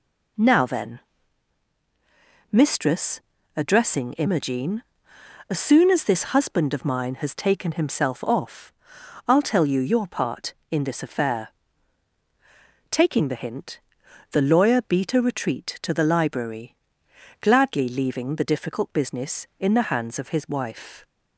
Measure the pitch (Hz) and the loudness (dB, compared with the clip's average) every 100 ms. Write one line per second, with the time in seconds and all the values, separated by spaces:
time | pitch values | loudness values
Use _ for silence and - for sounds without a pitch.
0 | _ _ _ - 233 214 127 120 113 117 | _ _ _ 2 4 4 2 -2 -6 -14
1 | _ _ _ _ _ _ _ _ _ _ | _ _ _ _ _ _ _ _ _ _
2 | _ _ _ _ _ 214 294 - 147 160 | _ _ _ _ _ 4 4 4 -2 -2
3 | - - _ _ _ - 143 208 226 147 | -4 -10 _ _ _ -6 2 2 2 -4
4 | 123 120 180 170 - 123 143 214 _ _ | -6 -4 -2 -2 -2 -4 -4 -6 _ _
5 | _ - - - - 196 - 302 370 359 | _ -20 -20 -20 -8 -8 6 6 8 4
6 | - 185 - 269 - - 147 139 147 127 | 2 0 2 0 0 -2 0 -2 -2 -2
7 | 127 131 147 - 196 196 175 156 151 - | -4 -6 -8 -4 -2 0 -2 -4 -4 0
8 | 139 127 - 233 123 - - _ _ - | -2 -2 0 0 -2 -14 -20 _ _ -20
9 | - - - 269 - 196 147 135 131 226 | -20 -10 2 2 2 2 2 0 0 -2
10 | 190 - 123 - - _ _ 156 131 - | -2 -4 -4 -4 -12 _ _ -4 -4 -6
11 | 131 - 143 117 110 _ _ _ _ _ | -8 -2 -2 -2 -6 _ _ _ _ _
12 | _ _ _ _ _ _ _ _ _ - | _ _ _ _ _ _ _ _ _ 0
13 | 349 - 143 - 120 127 - - _ _ | 2 2 -2 -4 -8 -10 -14 -20 _ _
14 | _ - _ 147 139 165 208 247 - 180 | _ -20 _ 0 4 6 6 2 2 -2
15 | 190 254 247 - - 131 - - - 160 | 2 0 0 -2 -4 -4 -8 -10 -4 0
16 | 156 170 156 127 117 110 117 _ _ _ | 2 2 0 -2 -6 -8 -14 _ _ _
17 | _ _ - _ 208 254 269 147 127 123 | _ _ -20 _ 2 4 4 0 -2 -2
18 | 131 127 123 156 147 151 165 - - 160 | -4 -4 -6 -4 -2 -2 -2 -6 -4 -2
19 | 131 127 139 - - _ 196 226 220 127 | -4 -6 -8 -10 -14 _ 0 2 0 -4
20 | 117 - 131 160 - 139 123 - - - | -4 -8 -4 -4 -4 -6 -6 -10 -20 -20
21 | _ _ _ | _ _ _